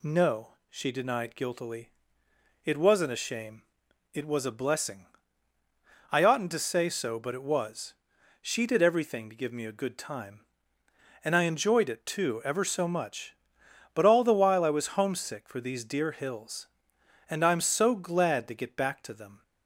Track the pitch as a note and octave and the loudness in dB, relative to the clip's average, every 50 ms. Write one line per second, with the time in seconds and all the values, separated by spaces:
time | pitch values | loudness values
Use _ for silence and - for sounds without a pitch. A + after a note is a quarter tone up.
0 | - D3+ D#3 F3 F3 D#3 A2+ A2 A2+ - _ _ _ _ - - - C3+ B2 C3+ | -6 0 2 4 4 4 2 -2 -8 -16 _ _ _ _ -16 -6 -6 -4 -4 -4
1 | B2+ B2+ B2 A#2+ A#2 A#2 - - C3+ B2 B2+ - B2+ A#2 A#2 A2+ A2+ _ _ _ | -6 -4 -4 -4 -4 -6 -6 -6 -6 -6 -6 -8 -10 -10 -10 -10 -12 _ _ _
2 | _ _ _ _ _ _ _ _ _ _ _ _ _ D#3+ D3 C#3+ E3 G3 G#3+ G3 | _ _ _ _ _ _ _ _ _ _ _ _ _ -4 -2 4 6 6 6 6
3 | E3+ C3+ A#2+ - - - C3 A2+ A2 G#2+ A2 A2+ _ _ _ _ _ _ _ _ | 2 -2 -2 -6 -6 -8 -8 -8 -10 -12 -16 -20 _ _ _ _ _ _ _ _
4 | _ _ _ D#3 D3 D#3 D3 D3 B2 A2 A2 A2+ B2+ C#3 D#3 D3+ - - G2 G2 | _ _ _ -10 -4 -2 -2 0 -2 -4 -6 -4 -2 0 0 0 -2 -8 -8 -14
5 | F2+ _ _ _ _ _ _ _ _ _ _ _ _ _ _ _ _ _ - _ | -20 _ _ _ _ _ _ _ _ _ _ _ _ _ _ _ _ _ -20 _
6 | _ _ - D3 E3+ G#3+ C4 C4+ F#3+ E3+ E3+ D3+ - - - F3 E3+ E3+ - - | _ _ 2 6 6 6 6 4 0 -6 -4 -4 -4 -2 0 0 0 0 -2 -4
7 | - A#2+ A2+ A2+ A2+ B2 A#2+ B2+ C#3 C#3 D3+ C3+ A2 G#2+ A#2 - - - _ _ | -4 -4 -6 -6 -6 -8 -8 -8 -4 -2 0 0 -2 -4 -10 -14 -16 -16 _ _
8 | _ _ _ _ _ _ _ _ _ - - A3+ A#3+ A3+ B3+ A3 E3+ F3 E3 E3+ | _ _ _ _ _ _ _ _ _ -6 -2 -2 0 0 4 4 4 4 4 2
9 | D3+ - - A#2 A2 A2 A2+ A#2 C3 A#2+ A#2+ A#2+ A2+ A2 G#2+ - C#3 B2 - - | -4 -4 -8 -10 -10 -12 -8 -8 -8 -6 -6 -8 -10 -10 -8 -6 -6 -6 -6 -10
10 | - - D3+ B2+ G#2 G2 G2+ G#2+ _ _ _ _ _ _ _ _ _ _ _ _ | -12 -10 -10 -10 -10 -12 -16 -20 _ _ _ _ _ _ _ _ _ _ _ _
11 | _ _ _ - - D#3 E3+ F3 F3 E3+ E3 C#3+ - G3+ A#3 A#3+ G3+ C3+ A2+ _ | _ _ _ -8 -2 2 2 4 4 2 0 0 2 4 4 4 4 2 -4 _
12 | _ - - G3+ F#3+ C#3 A2 A2+ - C#3 D3 F#3+ F#3+ - - - F3+ E3+ F3 E3 | _ -8 -4 -2 -2 -2 -2 -2 -4 -4 -2 -2 -2 -2 -2 -2 -2 -2 -2 -4
13 | B2 G#2 - - - - _ _ _ _ _ _ _ - - - - _ _ D#3 | -6 -8 -10 -14 -14 -16 _ _ _ _ _ _ _ -20 -20 -20 -20 _ _ 6
14 | D#3+ G#3 A3+ B3 A#3+ A#3+ A3 G3 G3 F#3+ F#3+ F#3 E3+ D#3 D3 D3+ D3 - - G3 | 6 8 8 8 6 4 4 6 6 4 4 4 2 2 0 0 -2 -2 0 0
15 | G3 G3 F#3 - - - A2+ G#2 _ - - B2+ A#2+ B2+ C3 B2 A#2 A2 - C#3+ | 0 0 0 -6 -8 -10 -12 -12 _ -12 -12 -8 -8 -6 -8 -8 -8 -6 -4 -4
16 | D#3 D#3+ C#3+ - C#3 C3+ A#2+ G#2+ A2 A2+ - - - _ _ _ _ _ _ _ | -4 -4 -4 -6 -8 -8 -8 -10 -12 -12 -14 -14 -14 _ _ _ _ _ _ _
17 | _ _ _ _ _ - D#3+ D#3 E3 E3+ F3 E3+ - - - - G#3+ A#3+ B3 G3 | _ _ _ _ _ -8 -2 2 4 4 4 4 0 -2 2 4 4 2 2 0
18 | F3 F3 E3+ F3+ F3+ E3+ D3+ B2 A2 - A#2 - B2+ A#2 _ - C3+ C3+ C#3+ _ | -4 -2 2 4 4 4 4 0 -2 -6 -6 -6 -6 -6 _ -2 -2 -2 -2 _
19 | - - G#2+ G#2+ G#2+ G2 G2+ G2+ _ _ _ _ _ | -14 -16 -14 -14 -16 -20 -20 -20 _ _ _ _ _